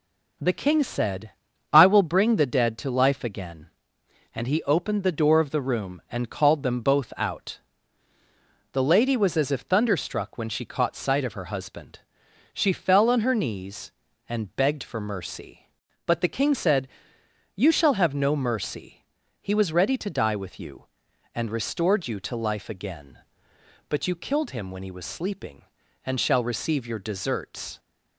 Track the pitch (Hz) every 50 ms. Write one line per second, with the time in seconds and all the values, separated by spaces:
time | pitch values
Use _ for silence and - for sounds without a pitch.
0 | _ _ _ _ _ _ _ _ 139 175 185 - - 277 311 311 277 - - -
1 | 120 101 95 92 110 107 _ _ _ _ _ _ _ _ - 151 175 190 196 208
2 | 185 147 175 185 214 233 226 175 147 127 131 131 120 117 113 - - 139 123 127
3 | 127 139 139 - - 117 95 107 92 85 82 80 78 - _ _ _ _ _ _
4 | _ _ _ _ _ _ _ 113 117 123 143 160 - 143 147 175 - - 208 208
5 | 175 185 160 139 156 151 156 160 160 135 - 151 127 135 123 113 101 90 90 87
6 | _ _ - 120 120 - - - 151 143 160 147 131 127 120 123 110 139 139 143
7 | 131 - - - 104 95 85 71 _ - - - _ _ _ _ _ _ _ _
8 | _ _ _ _ _ _ _ _ _ _ _ _ _ _ _ 135 131 139 165 208
9 | 262 262 269 233 208 180 - 160 143 - 139 123 - _ 185 208 240 226 196 151
10 | - - - 113 95 - - - 117 113 - - 123 _ - - 123 - - -
11 | - 135 135 147 131 120 - 107 90 85 107 95 90 - - 87 76 - - -
12 | _ _ _ _ _ _ _ _ _ _ _ - - 202 175 - _ - 185 196
13 | 220 233 247 240 208 254 254 226 170 120 104 95 92 98 98 - - - _ _
14 | _ _ _ _ _ - 120 113 107 92 _ - 135 143 156 143 - - - 113
15 | 104 104 101 92 87 - - - 71 71 - _ _ _ _ _ _ _ _ _
16 | _ - 165 - - 175 - - 277 294 285 - - 175 143 135 135 - - -
17 | _ _ _ _ _ _ _ _ _ _ _ - 220 320 320 - 330 302 254 190
18 | 190 151 135 143 143 139 151 147 131 123 117 101 - - - 80 71 - - _
19 | _ _ _ _ _ _ _ _ _ - 208 208 208 160 156 170 190 233 269 240
20 | - 208 151 135 113 110 107 101 98 92 - - 87 73 69 - - _ _ _
21 | _ _ _ _ _ _ _ 120 117 107 107 113 - - - - 170 180 202 208
22 | - - 110 98 - - 123 117 113 107 107 104 - - 107 92 - 95 85 76
23 | 71 69 65 - _ _ _ _ _ _ _ _ _ _ _ _ _ _ 151 143
24 | - 185 175 - - - 269 302 311 - - 117 98 92 92 92 95 95 90 90
25 | 90 - - - 165 208 196 196 - 80 69 67 _ _ _ _ _ _ _ _
26 | _ 131 131 123 - - 143 127 117 120 117 - - - 156 139 117 117 113 104
27 | 92 113 101 92 - 135 131 95 78 _ - - - - - - _ _ _ _
28 | _ _ _